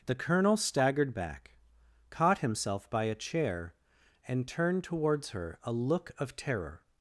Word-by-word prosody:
The 130 Hz, -, +1 dB
Colonel 185 Hz, -, +4 dB
staggered 145 Hz, -, +3 dB
back, 70 Hz, -, -8 dB, 0.5 s
caught 175 Hz, +4 st, +4 dB
himself 105 Hz, -, -2 dB
by 110 Hz, -1 st, +1 dB
a 110 Hz, 0 st, -1 dB
chair, 100 Hz, -, -3 dB, 0.5 s
and 125 Hz, 0 st, -2 dB
turned 175 Hz, +5 st, +1 dB
towards 155 Hz, -3 st, 0 dB
her 85 Hz, -5 st, -8 dB
a 120 Hz, -, -4 dB
look 135 Hz, +9 st, 0 dB
of 145 Hz, -3 st, -5 dB
terror. -, -, -4 dB
130 Hz, 145 wpm, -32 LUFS, 110-170 Hz, 0.5 s, Colonel